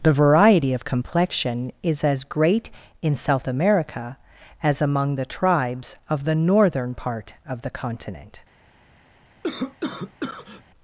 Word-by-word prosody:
The 160 -1 +6
variety 150 +1 +6
of 125 - -5
complexion 125 -3 -1
is 155 -3 +1
as 140 -2 +1
great 160 +10 +1 0.3
in 155 -3 +1
South 135 0 0
America 150 - 0 0.5
as 145 -1 +3
among 140 -1 +1
the 130 -1 -4
tribes 130 -8 -1
of 150 -3 -2
the 160 +1 +1
northern 160 -8 +3
part 110 -4 -8
of 130 -2 -9
the 135 - -5
continent." 115 - -10
140 Hz, 115 wpm, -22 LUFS, 125-160 Hz, 0.5 s, The